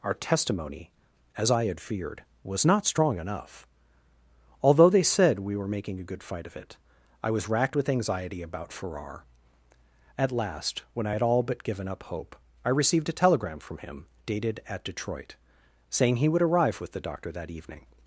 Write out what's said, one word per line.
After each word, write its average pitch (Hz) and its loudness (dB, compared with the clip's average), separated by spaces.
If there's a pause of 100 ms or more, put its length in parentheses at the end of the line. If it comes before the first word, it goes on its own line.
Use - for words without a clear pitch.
Our 101 -2
testimony, 82 -2 (460)
as 113 2
I 117 4
had 87 -4
feared, 90 -8 (200)
was 95 -2
not 196 6
strong 147 2
enough, 85 -8 (960)
although 147 8
they 190 4
said 143 4
we 101 -4
were 101 -4
making 101 -4
a 90 -12
good 95 -8
fight 85 -8
of - -14
it. - -16 (440)
I 113 -2
was 107 0
racked 117 0
with 143 2
anxiety 92 -2
about 85 -10
Farrar; 71 -10 (920)
at 135 2
last, 98 -4
when 113 -4
I 107 0
had 107 0
all 120 4
but 123 -4
given 98 -4
up 95 -8
hope, - -8 (300)
I 120 2
received 147 4
a - -4
telegram 110 4
from - -12
him 71 -12 (220)
dated 107 -2
at 98 -10
Detroit, - -10 (540)
saying 123 2
he 147 4
would 170 4
arrive 160 2
with 87 -10
the 95 -8
doctor 85 -8
that 82 -8
evening. 80 -12 (200)